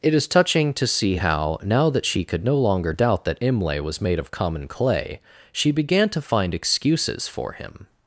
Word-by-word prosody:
It 155 0 +3
is 145 -2 +2
touching 165 -5 +4
to 130 - 0
see 100 -4 +1
how, 80 -1 -1
now 130 +10 +2
that 140 - -1
she 95 - 0
could 85 0 -5
no 140 +3 +2
longer 95 -10 +1
doubt 110 +4 +1
that - - -3
Imlay 100 - 0
was 75 +2 -6
made 90 -2 0
of - - -8
common 80 -5 -5
clay, - - -2 0.3
she 150 - +2
began 180 +8 +2
to 165 -5 -4
find 105 - -1
excuses 145 - 0
for - - -8
him. - - -16
110 Hz, 200 wpm, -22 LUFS, -, 0.3 s, touching